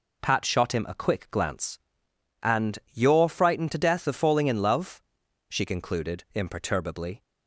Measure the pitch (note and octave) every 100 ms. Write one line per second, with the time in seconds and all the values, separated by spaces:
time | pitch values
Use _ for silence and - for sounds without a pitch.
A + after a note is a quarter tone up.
0 | _ _ - C3+ - C3 A#2+ A#2 - -
1 | - G2 - G#2+ D#2+ B1+ - - _ _
2 | _ _ _ _ A2+ A2+ A2 G2+ _ -
3 | B2+ D#3 E3 - F3 E3+ D#3+ D#3 E3 F3
4 | - - D#3 D3+ C#3+ A2 G#2 B2+ F#3 -
5 | _ _ _ _ _ - G2 F2+ - F2
6 | D#2+ F2 - G#2+ F2+ E2+ - F#2+ E2 D#2+
7 | E2+ G2 _ _